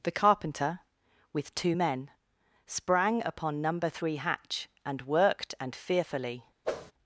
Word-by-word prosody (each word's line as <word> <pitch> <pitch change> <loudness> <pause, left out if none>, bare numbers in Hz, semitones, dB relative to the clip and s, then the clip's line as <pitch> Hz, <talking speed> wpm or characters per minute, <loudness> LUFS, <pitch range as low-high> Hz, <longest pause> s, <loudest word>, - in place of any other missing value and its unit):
The 170 - 0
carpenter, 170 -5 +4 0.5
with 150 -2 -4
two 175 -2 +2
men, 145 -6 0 0.5
sprang 185 +6 +3
upon 155 -2 -3
Number 165 +2 +1
Three 160 -1 -2
hatch 145 - -2 0.2
and 135 -2 -4
worked 160 +9 +3
and 130 -2 -6
fearfully. 135 -9 -2
160 Hz, 120 wpm, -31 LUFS, 140-175 Hz, 0.5 s, carpenter